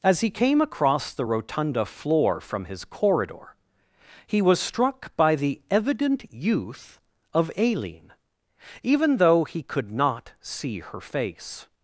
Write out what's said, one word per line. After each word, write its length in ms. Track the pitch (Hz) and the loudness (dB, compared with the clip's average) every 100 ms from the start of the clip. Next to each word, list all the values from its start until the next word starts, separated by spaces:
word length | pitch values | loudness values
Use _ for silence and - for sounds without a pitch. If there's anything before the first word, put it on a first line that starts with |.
As 180 | 190 180 | 4 2
he 100 | 226 | 0
came 300 | - 254 294 | 0 2 2
across 520 | 302 - 139 143 - | 0 2 2 2 -2
the 120 | - | -6
rotunda 600 | 117 113 110 - 151 123 | -2 -2 -2 -4 -2 -2
floor 560 | 104 - 139 160 110 87 | -4 -6 0 2 2 0
from 260 | - 104 87 | -6 -8 -8
his 180 | 95 - | -12 -14
corridor 680 | - 208 160 90 85 - _ _ _ _ _ - - _ | -2 2 2 -2 -8 -20 _ _ _ _ _ -20 -20 _
he 140 | 208 | 2
was 200 | 180 175 | 4 2
struck 540 | - - 262 - - - | 0 0 -2 -2 -12 0
by 180 | 156 156 | 2 2
the 240 | 143 135 _ | -2 -4 _
evident 640 | 208 220 220 285 269 - | 0 0 -2 -2 -2 -4
youth 680 | 113 175 202 95 135 - - _ _ _ | -6 -2 -2 -2 -12 -20 -20 _ _ _
of 160 | 160 160 - | -2 -2 0
Aileen, 560 | 233 190 95 82 - _ _ _ _ _ - - | 0 0 -6 -10 -20 _ _ _ _ _ -20 -10
even 340 | 226 285 311 247 | 0 2 2 6
though 260 | 175 170 | 6 6
he 200 | 156 170 | 2 -6
could 260 | - 147 104 | -4 -4 -4
not 420 | 110 143 120 - _ | 0 0 0 -12 _
see 400 | - - 135 98 | -14 -10 -8 -8
her 200 | - 95 | -10 -14
face. 680 | - 147 110 82 - - - _ | -8 -4 -4 -8 -18 -18 -20 _